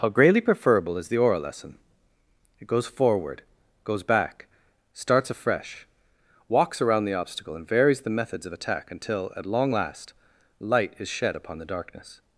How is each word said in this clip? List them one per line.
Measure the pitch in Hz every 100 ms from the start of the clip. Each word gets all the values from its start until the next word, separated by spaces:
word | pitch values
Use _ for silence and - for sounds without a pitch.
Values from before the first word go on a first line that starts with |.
How | 113
greatly | 104 151 214
preferable | 226 214 135 107 85 87
is | 82
the | 117
oral | 120 87
lesson! | 71 - - - _ _ _ _ _ _ _ _
It | -
goes | 113 117
forward, | - 127 104 76 65 _ _ _ _
goes | - 107
back, | 90 110 90 - - _ _ _ _
starts | - - 131 131
afresh, | - - 87 - - - _ _ _ _ _ _
walks | 120 175 -
around | 117 110
the | 104
obstacle | 95 85 - -
and | 80 80
varies | 113 139 135
the | - 110
methods | 113 92 92
of |
attack | 85 - 92 -
until, | 87 - 104 92 -
at |
long | 92 113 135
last, | 113 80 - - _ _ _ _ _
light | 107 120 98 -
is | 98
shed | - 113
upon | 80 - 80
the |
darkness. | 80 92 - - - - _